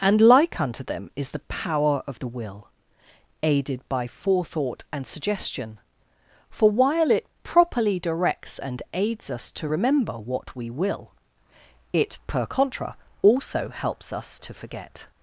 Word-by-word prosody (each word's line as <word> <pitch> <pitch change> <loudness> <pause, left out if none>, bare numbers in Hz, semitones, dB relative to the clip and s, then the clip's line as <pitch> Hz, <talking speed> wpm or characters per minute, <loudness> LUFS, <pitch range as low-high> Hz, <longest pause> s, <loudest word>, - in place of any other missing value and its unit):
And 200 +2 +5
like 250 - +8
unto 130 -4 -3
them 100 -7 -7
is 140 0 -2
the 150 - -8
power 150 -4 0
of 135 -4 -8
the 125 - -6
Will, 110 -4 -9 0.8
aided 140 -4 0
by 125 -2 -2
Forethought 165 -4 -2
and 140 -3 -5
Suggestion, 140 - +1 0.7
for 215 -1 +4
while 275 +8 +3
it - - +2 0.2
properly 240 - +3
directs 170 0 -1
and 125 -3 -7
aids 215 +4 +1
us 120 - -2
to 155 - -4
remember 240 - +1
what 120 +4 -7
we 120 -2 -7
will, 180 +11 -3 0.8
it 420 - +1
per - - -1
contra 270 -1 -1 0.3
also 240 +7 +4
helps - - -4
us - - -1
to - - -7
forget. - - -12
155 Hz, 140 wpm, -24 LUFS, 130-215 Hz, 0.8 s, like